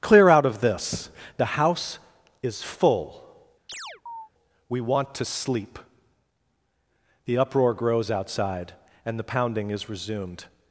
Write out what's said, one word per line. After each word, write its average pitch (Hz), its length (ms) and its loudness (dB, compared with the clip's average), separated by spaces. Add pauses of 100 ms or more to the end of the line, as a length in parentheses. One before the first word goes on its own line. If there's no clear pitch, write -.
Clear 202 280 8
out 151 160 8
of 110 140 -2
this! - 500 -2 (280)
The 123 80 2
house - 540 -2 (440)
Is 117 200 -8
full. - 640 0 (1400)
We 123 120 -4
want 131 340 -2
to 123 100 -4
sleep. - 540 -4 (1500)
{The 123 140 0
uproar 131 340 4
grows 117 380 0
outside, 95 600 -4 (340)
and 113 120 -6
the 113 100 -10
pounding 110 420 -2
is 107 180 -6
resumed. 98 560 -10 (260)